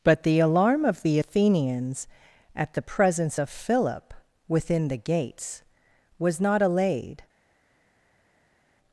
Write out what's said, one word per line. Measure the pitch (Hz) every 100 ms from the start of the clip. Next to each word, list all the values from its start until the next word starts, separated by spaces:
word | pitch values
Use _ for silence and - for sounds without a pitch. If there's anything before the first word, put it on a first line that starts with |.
But | - 156
the | 165 160
alarm | 160 165 208 294
of | 294 180
the | 165 151
Athenians | - 202 208 180 131 123 127 135 - - _ _ _
at | - 151
the | -
presence | - - 190 170 160 -
of | 139
Philip | - - 254 165 - _ - _ _ -
within | 165 - 165 156
the | 127
gates | 131 170 120 - - - _ _ _ _ _ _
was | 175 165
not | 196 208
allayed. | 196 180 190 135 - - - _ _ _ _ _ _ _ _ _ _ _ _ _ _ _ _